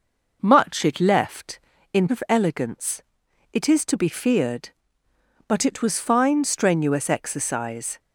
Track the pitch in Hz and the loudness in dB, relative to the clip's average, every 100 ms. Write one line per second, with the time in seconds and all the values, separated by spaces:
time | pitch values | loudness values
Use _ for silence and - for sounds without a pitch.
0 | _ _ _ _ 196 277 - - 156 - | _ _ _ _ 4 4 4 -2 -2 2
1 | 180 185 - - - - _ _ _ 196 | 2 2 0 -8 -18 -20 _ _ _ 0
2 | 180 247 - 226 185 - 120 - - - | 0 -2 0 2 2 -2 -6 -6 -8 -10
3 | _ _ _ _ _ - - 302 - 233 | _ _ _ _ _ -4 2 2 2 0
4 | 170 - 247 233 123 120 - _ _ _ | -2 0 0 2 0 -4 -10 _ _ _
5 | _ _ _ _ _ 208 269 - 226 - | _ _ _ _ _ 0 0 -2 -4 -4
6 | - 240 269 294 285 - 196 165 147 143 | 0 2 4 2 0 0 2 2 0 0
7 | - 151 - 143 - 120 117 117 - - | -2 -4 -4 -8 -4 -4 -6 -8 -10 -12
8 | _ | _